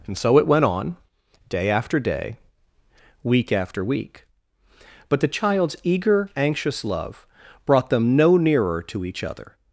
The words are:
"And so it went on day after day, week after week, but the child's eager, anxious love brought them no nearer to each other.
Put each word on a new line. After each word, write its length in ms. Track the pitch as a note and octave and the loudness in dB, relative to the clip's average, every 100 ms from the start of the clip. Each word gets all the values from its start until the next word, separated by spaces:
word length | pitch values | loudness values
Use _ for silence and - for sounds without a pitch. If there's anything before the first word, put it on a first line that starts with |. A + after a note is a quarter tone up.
| - | -10
"And 100 | F#2+ | -4
so 200 | A#2 C#3 | 4 4
it 100 | E3 | 4
went 180 | D3 | 2
on 320 | C3 F2+ - F3 _ _ _ _ _ | 2 0 -6 -10 _ _ _ _ _
day 200 | F#2 G2 | -2 0
after 300 | G#2 - D#3 | 0 0 -2
day, 380 | A2+ D2+ - - _ _ _ _ _ _ _ _ | -2 -4 -6 -12 _ _ _ _ _ _ _ _
week 280 | A#2+ B2 A#2 | 0 0 2
after 320 | G#2 F2+ - | -2 -2 -6
week, 420 | F#2+ C3 - - _ _ _ _ _ _ - - _ | -4 -4 -6 -16 _ _ _ _ _ _ -20 -20 _
but 100 | - | 0
the 80 | - | 0
child's 480 | - G#3 G3+ E3+ - | -2 -2 0 -2 -2
eager, 460 | E3+ F#3 G#3+ G3+ G3 - | -2 0 2 0 0 -2
anxious 480 | C#3+ D3 D3+ - | -2 -2 -6 -6
love 420 | A2 E2+ D2+ - _ _ - - | -6 -6 -6 -14 _ _ -20 -12
brought 240 | - C3+ - | 2 2 2
them 280 | A#2+ A#2 C3+ | 0 2 4
no 200 | D#3+ F#3 | 6 4
nearer 440 | D#3+ C#3+ F#2 E2 | 4 2 0 -2
to 220 | - G#2 | -6 -8
each 180 | F2+ - | -8 -8
other. 360 | E2+ - - _ _ | -10 -10 -16 _ _